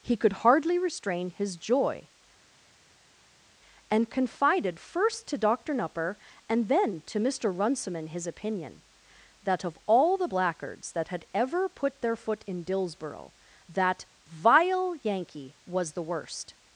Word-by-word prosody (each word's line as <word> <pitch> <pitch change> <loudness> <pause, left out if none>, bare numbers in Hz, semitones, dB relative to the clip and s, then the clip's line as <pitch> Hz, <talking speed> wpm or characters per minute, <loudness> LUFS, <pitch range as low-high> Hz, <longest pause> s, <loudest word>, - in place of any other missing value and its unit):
He 240 -1 0
could 215 -1 +4
hardly 300 - +5
restrain 195 - -2
his 200 +1 -4
joy, 245 +10 0 1.8
and 220 +2 +3
confided 260 - +2
first 450 - -1
to 285 - -3
Doctor 235 +7 +1
Nupper 170 - -3 0.3
and 225 -1 +1
then 265 - +2
to 210 - -3
Mister 245 -3 0
Runciman 195 - -2
his 175 +2 -7
opinion, 180 - -7 0.6
that 185 -1 0
of 170 -3 -5
all 295 - +6
the 360 -2 0
blackguards 185 - -2
that 165 -2 -3
had 175 -2 -7
ever 345 - +1
put 275 -1 -4
their 230 -1 0
foot 215 -1 -4
in 180 -3 -6
Dillsborough, 175 -5 -5 0.4
that 185 +1 +1 0.2
vile 340 - +5
Yankee 180 - -6
was 180 -3 -3
the 175 +2 -6
worst. 165 -2 -7
210 Hz, 135 wpm, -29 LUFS, 175-270 Hz, 1.8 s, all